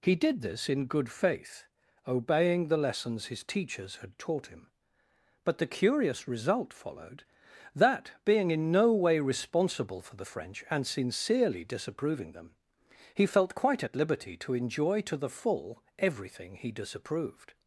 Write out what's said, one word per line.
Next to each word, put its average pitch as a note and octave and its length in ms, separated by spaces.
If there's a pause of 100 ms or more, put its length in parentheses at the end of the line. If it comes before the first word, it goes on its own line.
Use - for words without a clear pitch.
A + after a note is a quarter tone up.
He F#3 140
did C4 260
this G#2 260
in C#3 200
good C3+ 240
faith, - 560 (400)
obeying D#3+ 640
the D#3 140
lessons A#2 440
his - 160
teachers - 540
had - 200
taught - 300
him; - 240 (720)
but E3 160
the D3 100
curious F#3+ 580
result C#3 460
followed - 500 (520)
that, A#3 380 (120)
being G#3 240
in D#3+ 220
no G#3+ 220
way F3 260
responsible C3+ 840
for - 140
the F#2+ 100
French - 460
and C#3+ 160
sincerely C3+ 760
disapproving A#2+ 680
them, - 240 (580)
he G3+ 140
felt F#3 280
quite C4 300
at - 140
liberty C#3 420
to - 160
enjoy D3 480
to - 160
the C3+ 120
full A#2 520 (160)
everything G2 600
he A#2+ 120
disapproved. A2+ 840 (120)